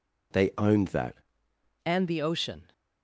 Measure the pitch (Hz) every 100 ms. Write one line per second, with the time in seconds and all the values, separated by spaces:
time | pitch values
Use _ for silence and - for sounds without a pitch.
0 | _ _ _ 95 98 - 104 107 95 76
1 | 62 - _ _ _ _ _ _ 160 180
2 | 180 165 151 170 - 90 - _ _ _